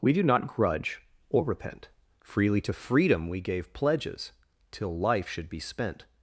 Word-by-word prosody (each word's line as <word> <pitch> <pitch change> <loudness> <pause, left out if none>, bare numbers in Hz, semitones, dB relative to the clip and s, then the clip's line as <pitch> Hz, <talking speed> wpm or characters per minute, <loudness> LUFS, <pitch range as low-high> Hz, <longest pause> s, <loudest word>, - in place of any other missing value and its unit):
We 130 +6 +6
do 200 - +3
not 125 -7 +5
grudge - - 0 0.3
or - - +4
repent. - - -6 0.3
Freely 105 0 +2
to - - -3
freedom 125 - +3
we 90 +2 -4
gave 90 -1 -4
Pledges, 145 +7 -1 0.4
till 85 - -5
life 100 0 +1
should 85 -1 -7
be 80 - -9
spent. 80 - -6
100 Hz, 165 wpm, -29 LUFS, 85-135 Hz, 0.4 s, We